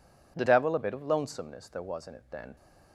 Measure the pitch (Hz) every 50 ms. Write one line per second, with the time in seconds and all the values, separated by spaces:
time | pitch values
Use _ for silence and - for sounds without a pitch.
0 | _ - - - - - - - 123 120 123 127 135 160 165 147 117 101 110 135
1 | 143 143 156 156 147 - - - 87 76 71 - - - - 92 87 95 87 82
2 | - - 76 58 - _ - 71 58 65 - - - - - - - -